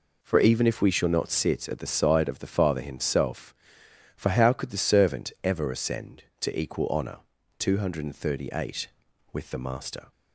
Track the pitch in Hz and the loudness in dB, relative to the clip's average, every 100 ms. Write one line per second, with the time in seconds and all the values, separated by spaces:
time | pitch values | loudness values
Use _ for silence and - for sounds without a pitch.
0 | _ _ _ - 101 113 117 113 101 - | _ _ _ 4 6 6 2 4 2 2
1 | 85 85 - - 90 69 - 58 69 - | 2 0 0 -2 0 -2 -4 -8 -6 0
2 | 76 80 76 67 - - 78 65 69 65 | 4 4 2 -4 -4 2 2 0 -6 -6
3 | - 87 65 60 - _ _ - - _ | 0 0 0 -4 -18 _ _ -20 -20 _
4 | _ _ 101 98 117 123 - 104 - 101 | _ _ 0 4 4 2 -6 -4 4 6
5 | 92 64 - - 92 85 71 65 - 58 | 4 0 -10 -6 -4 -2 -4 -4 -6 -6
6 | 53 - _ _ - - 80 - - 78 | -8 -18 _ _ -4 -4 -4 -4 -2 -2
7 | 65 - _ _ _ _ - 98 98 80 | -4 -10 _ _ _ _ 0 0 -2 -4
8 | 76 69 78 69 69 - 60 - - _ | -6 -4 -4 -4 -4 -6 -6 -8 -12 _
9 | _ _ _ 80 - 65 64 67 - 50 | _ _ _ -8 -6 -8 -6 -8 -10 -14
10 | - _ _ | -16 _ _